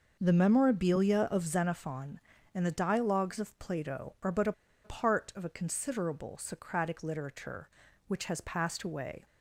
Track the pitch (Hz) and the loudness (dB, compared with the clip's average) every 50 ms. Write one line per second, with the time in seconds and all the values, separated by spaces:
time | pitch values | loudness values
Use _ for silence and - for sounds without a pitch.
0 | _ _ _ _ 185 175 175 175 180 202 220 262 269 262 240 175 185 175 180 185 | _ _ _ _ 4 6 6 8 8 8 8 8 6 6 4 4 4 4 4 4
1 | 196 202 208 208 214 - - 190 170 160 147 185 170 175 170 - - 156 131 131 | 4 4 4 2 2 2 0 -2 0 0 0 0 0 0 -2 -4 -6 -8 -8 -8
2 | 139 143 143 - _ _ - _ _ _ _ 185 175 175 156 - 180 170 208 233 | -10 -12 -14 -16 _ _ -20 _ _ _ _ -2 -2 0 0 0 0 2 2 2
3 | 240 214 196 196 190 185 - 214 208 - _ _ - - 180 165 151 151 135 127 | 2 2 2 2 0 -2 -4 -8 -8 -10 _ _ -8 -6 -4 -4 -4 -6 -8 -8
4 | 123 - - _ - 190 175 208 208 214 202 _ _ _ _ _ _ - - - | -10 -14 -14 _ -6 -2 0 2 0 0 -2 _ _ _ _ _ _ -16 -8 0
5 | - 226 214 - - - - 202 175 160 _ - 175 165 - - - 277 262 226 | 2 2 2 2 -2 -6 -12 -10 -10 -10 _ -6 -4 -4 -4 -4 -6 -4 -4 -2
6 | 175 165 147 147 123 - - - - - - - - - - 175 165 160 165 - | -2 -4 -4 -6 -10 -12 -12 -12 -10 -12 -12 -12 -10 -4 -2 -2 -2 -2 -4 -6
7 | - 156 160 151 147 139 _ - - - - - 160 _ _ _ - - _ _ | -6 -6 -4 -4 -6 -8 _ -12 -12 -10 -10 -12 -14 _ _ _ -20 -20 _ _
8 | _ _ 196 - - - 175 - - - - 175 165 165 - - - 180 156 143 | _ _ -6 -4 -2 -6 -6 -6 -6 -6 -4 -2 -2 -2 -4 -6 -8 -8 -6 -6
9 | 127 - - - - _ _ _ | -8 -8 -10 -12 -16 _ _ _